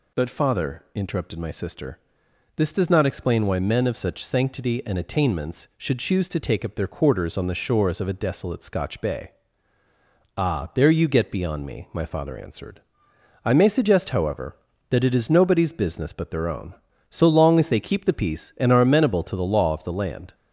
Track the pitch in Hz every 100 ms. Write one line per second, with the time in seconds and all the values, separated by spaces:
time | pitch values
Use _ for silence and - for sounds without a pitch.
0 | _ - 127 - 143 107 76 76 _ -
1 | 98 95 - 82 82 - 85 - 67 -
2 | _ _ _ _ _ - 156 - 175 165
3 | 139 - 131 117 101 92 98 117 127 113
4 | 90 - - 127 131 - 120 117 113 90
5 | 85 151 143 87 76 - - _ - 127
6 | - 190 175 160 - 110 104 - 95 -
7 | 151 95 85 95 90 87 - 113 95 85
8 | 95 92 98 - 90 80 - 85 71 -
9 | 107 73 - _ _ _ _ _ _ _
10 | _ _ _ - 92 78 71 - 147 165
11 | 160 123 104 - 87 76 71 55 - -
12 | 78 80 71 58 50 - - 101 _ _
13 | _ _ _ _ - 135 202 - 208 190
14 | - 107 78 69 65 - _ _ _ 123
15 | 127 123 113 165 185 170 165 - 92 -
16 | 78 - 85 82 82 65 82 - _ _
17 | _ - 165 156 160 165 156 110 - 196
18 | - - 92 80 - - 123 123 123 147
19 | 151 90 - 92 90 104 85 78 - 90
20 | 95 52 87 _ _